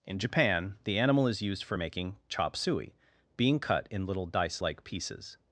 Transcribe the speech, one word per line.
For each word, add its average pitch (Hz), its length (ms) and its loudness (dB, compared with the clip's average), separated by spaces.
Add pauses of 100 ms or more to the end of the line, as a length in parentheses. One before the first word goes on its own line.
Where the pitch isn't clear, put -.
In 98 140 -6
Japan 101 640 2
the 101 140 0
animal 135 300 6
is 113 140 0
used 101 220 -2
for 101 140 -4
making 90 400 -4 (120)
chop - 280 -2
suey, - 380 -4 (420)
being 135 240 4
cut - 300 0
in 95 160 -2
little 95 200 -2
dice 87 360 -2
like 80 240 -2
pieces. - 540 -10 (140)